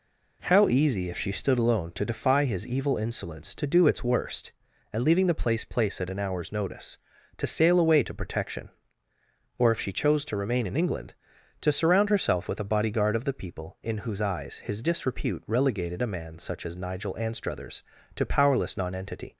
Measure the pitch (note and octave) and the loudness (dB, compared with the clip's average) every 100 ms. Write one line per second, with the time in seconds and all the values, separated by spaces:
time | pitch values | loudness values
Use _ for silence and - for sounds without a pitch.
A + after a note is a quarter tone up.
0 | _ _ _ _ - F#3+ F#3 B2+ D3+ G#2 | _ _ _ _ 2 4 6 4 2 0
1 | F2+ E2+ F#2 - - B2 A#2 A2 E2 - | -2 -4 -4 -2 0 2 2 2 -2 -4
2 | G#2 A2+ C3 C#3 C#3 F#2+ A2+ C3 C#3 B2 | -4 0 2 2 2 -2 -2 -2 0 0
3 | A2+ - E2+ D#2 - - C#3+ E3+ D#3+ - | -2 -2 -6 -8 -10 -6 2 6 6 4
4 | A#2+ A#2 - - - _ _ _ _ A2 | 0 0 -2 -8 -10 _ _ _ _ -2
5 | C3+ E3+ F#3 D#3+ A#2+ A2+ - - G#2+ - | 2 4 2 2 2 0 -2 -2 0 -2
6 | F#2 F#2+ G2 F#2 E2 G#2+ G2 - - - | -4 -2 -2 -2 -2 -4 -4 -4 -10 -10
7 | _ _ _ - - - D#3+ F3+ D#3+ D#3 | _ _ _ -4 -2 4 4 6 6 4
8 | A2+ G#2+ G#2 A#2 - - - _ _ _ | 2 -4 -2 -2 -4 -8 -10 _ _ _
9 | _ _ _ _ _ - A#2+ A2+ - - | _ _ _ _ _ 2 2 2 -2 0
10 | D3 D3+ - G2+ G2+ B2 G#2 A2+ F3 D2+ | 2 2 0 -4 -2 -2 0 0 0 -2
11 | A#1+ - _ _ _ _ D3+ C#3+ E3 F#3 | -6 -18 _ _ _ _ 0 4 4 4
12 | G#3 G3+ - F#2 - G2 G#2 G#2+ A2 A2 | 4 2 2 0 -2 -4 0 0 2 0
13 | G#2 A2+ C3+ - F2+ - D#2+ - - G#2+ | 0 0 -2 -4 -8 -8 -12 -8 -6 -4
14 | A#2+ G2 G#2 E2+ C#2+ - - G#2+ C3+ E3+ | -4 -2 -2 -2 -6 -8 -6 -2 -2 0
15 | C3 - B2 F2 - A2+ C#3 G2+ F2 F2 | -2 0 -2 -2 0 2 2 0 -4 -2
16 | A#2 F#2 E2 D#2+ - F2 E2+ F2 F#2 F#2 | -4 -4 -8 -10 -8 -6 -6 -6 -6 -4
17 | G2+ F2 A2+ A2+ - D2 C2 - _ - | -4 -2 -4 -2 -6 -6 -8 -12 _ -20
18 | _ - C3 - C#3+ B2 F2+ - F2+ F#2 | _ -6 0 4 4 4 0 -2 -4 -4
19 | F#2+ F2+ - | -6 -8 -8